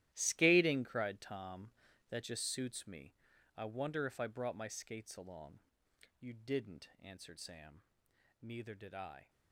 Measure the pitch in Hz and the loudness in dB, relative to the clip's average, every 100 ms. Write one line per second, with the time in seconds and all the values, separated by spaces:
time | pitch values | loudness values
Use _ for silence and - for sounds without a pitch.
0 | _ - - - 165 175 165 139 120 120 | _ -2 -2 8 10 12 10 4 2 2
1 | 104 98 - 98 92 92 110 _ - _ | 0 -2 -6 -6 -4 -8 -10 _ -20 _
2 | _ 117 - 117 - - 127 - - 82 | _ -4 -2 -2 -2 0 -2 -4 -8 -12
3 | 69 _ _ - _ - 110 117 143 156 | -12 _ _ -20 _ -6 -4 -2 -2 0
4 | 139 - 117 120 123 104 110 - - 110 | -2 0 -2 0 -2 -2 -6 -6 -6 -8
5 | - - 92 85 76 92 _ _ _ _ | -8 -12 -10 -10 -12 -16 _ _ _ _
6 | - _ 123 113 110 135 104 80 - - | -20 _ -10 -10 0 0 0 -12 -14 -18
7 | 95 92 - 82 - 82 76 76 _ _ | -16 -14 -14 -12 -12 -12 -14 -18 _ _
8 | _ _ _ _ 113 117 113 98 98 95 | _ _ _ _ -8 -8 -8 -10 -10 -8
9 | 90 67 - _ _ | -8 -10 -18 _ _